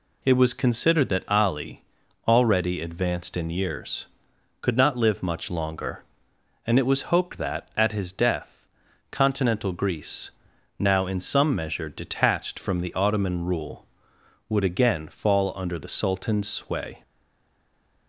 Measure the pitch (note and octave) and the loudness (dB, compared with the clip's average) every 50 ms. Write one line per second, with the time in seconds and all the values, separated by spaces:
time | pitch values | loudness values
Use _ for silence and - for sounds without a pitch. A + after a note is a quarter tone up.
0 | _ _ _ _ _ C3+ C3 B2+ B2+ A#2+ - - - B2 A2+ - - D#3+ E3 D#3+ | _ _ _ _ _ 4 6 6 6 4 4 2 2 2 2 4 2 2 4 2
1 | C3 - F#2+ F#2+ - - G#2 G#2 G#2+ F#2+ D#2 D2+ D2 - - - _ _ _ _ | 2 2 0 -2 0 0 2 2 2 2 0 -4 -8 -10 -12 -16 _ _ _ _
2 | _ _ _ _ _ - A#2 B2 B2 A2+ G2+ F#2 E2+ F2 F2+ D#2 E2 E2+ E2+ E2+ | _ _ _ _ _ 4 4 6 6 4 4 2 2 0 -2 -2 -4 -6 -4 -2
3 | F#2 F2 F2 F2 - - - F2 E2 E2 E2 F#2 F#2+ E2+ D2+ B1+ - - - - | 0 0 0 -2 -4 -4 -4 -4 -4 -2 -2 -2 -2 -2 -4 -6 -8 -8 -10 -10
4 | - _ _ _ _ _ _ _ _ _ _ _ - B2 A2+ A#2+ C3 D3 - A#2+ | -10 _ _ _ _ _ _ _ _ _ _ _ -8 -4 0 0 0 0 0 2
5 | A#2 A2 G2+ - - F2 E2+ E2 - - F2+ E2 D#2+ D#2+ D#2+ D#2 D2 B1+ - - | 2 2 2 0 -4 -4 -4 -4 -6 -6 -4 -4 -4 -4 -6 -6 -8 -8 -8 -10
6 | _ _ _ _ _ _ _ _ _ _ _ _ _ - A#2 C3 B2 B2+ C#3 C3+ | _ _ _ _ _ _ _ _ _ _ _ _ _ 0 2 2 4 2 0 0
7 | - - F3 F3 F3+ F3+ - F2+ D#2+ C#2 D2 D#2+ - _ _ - A2 G#2+ G#2 G#2+ | 0 0 0 0 0 -2 -6 -6 -4 -4 -4 -6 -8 _ _ 0 0 0 0 -2
8 | F#2+ F2+ - - A#2+ A#2+ F#2 D2+ - - _ _ _ _ _ _ _ _ _ _ | -4 -4 -2 0 0 0 0 -2 -6 -14 _ _ _ _ _ _ _ _ _ _
9 | _ _ - - C#3 C#3 C3+ - C3+ A#2+ A2+ G#2 - G2 F2+ F2+ G2+ G2 E2+ D#2 | _ _ 0 0 2 2 2 2 0 0 0 0 -2 -4 -2 0 -2 -2 -2 -4
10 | - - - - - - _ _ _ _ _ _ _ _ _ _ G#2 G2 G2 F#2 | -6 -8 -8 -8 -8 -12 _ _ _ _ _ _ _ _ _ _ 2 4 4 4
11 | F#2+ F#2 F#2+ F#2 - - - C#3 D3 D#3+ B2+ F2+ D#2+ D#2+ - - E2 D#2 - - | 2 0 -2 -4 -2 0 2 2 2 2 0 -2 -2 -4 -4 -6 -6 -8 -6 -10
12 | E2+ - - - - A#2 G2 E2+ - - - - - - F#2 F2 F2 F2+ - F#2 | -8 -8 0 2 2 2 2 0 -6 -10 -12 -8 -4 -2 -2 0 -2 -2 0 0
13 | G2 G#2 G#2+ G#2 G2 F#2 F2+ F2 E2+ F2+ F2+ E2 D2+ D2 C2 - - _ _ _ | 2 2 2 0 0 0 -2 -2 0 0 -2 -2 -4 -6 -10 -14 -16 _ _ _
14 | _ _ _ _ _ _ _ _ _ _ G#2+ G#2 F#2 F2+ F2 G#2+ B2 A#2+ F#2 D#2 | _ _ _ _ _ _ _ _ _ _ -2 0 0 0 2 2 2 2 2 -2
15 | D#2 D#2 - - - G#2+ G2+ G2 G2 F#2+ - G2 F#2 F2 F2 E2 - - - - | -6 -12 -16 -2 0 2 2 4 2 0 -2 -4 -4 -4 -4 -4 -6 -4 -4 -2
16 | - G2 F#2+ - - - G#2+ G#2 G2+ - - - - - - D#2 - - C3 - | 0 0 0 -2 -2 -2 0 0 0 -2 -6 -8 -6 -6 -6 -6 -6 -8 -12 -16
17 | _ _ _ _ _ _ _ _ _ _ _ _ _ _ _ _ _ _ _ _ | _ _ _ _ _ _ _ _ _ _ _ _ _ _ _ _ _ _ _ _
18 | _ | _